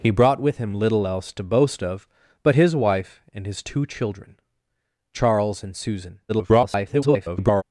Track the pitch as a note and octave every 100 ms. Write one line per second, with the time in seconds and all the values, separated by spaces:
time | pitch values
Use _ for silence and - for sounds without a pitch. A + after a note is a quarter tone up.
0 | A2+ G#2 B2 C3+ C#3+ - A2 G2+ A2 A2
1 | F#2+ F#2 - - F#2 A2+ C#3+ - F2+ F#2+
2 | _ _ _ _ D3+ C3 F3 D#3+ G#2+ F#2+
3 | F#2+ - _ G#2 G2 G2 - C#3+ C#3+ -
4 | A2 G2 - _ _ _ _ _ _ _
5 | _ - A#2+ G#2+ G#2 G2+ G2 F#2 - G2+
6 | F2+ G2 - A2 G2+ A2+ B2 G2+ G2 C#3+
7 | C#3 C3 E2+ F#2 G2 G2+ -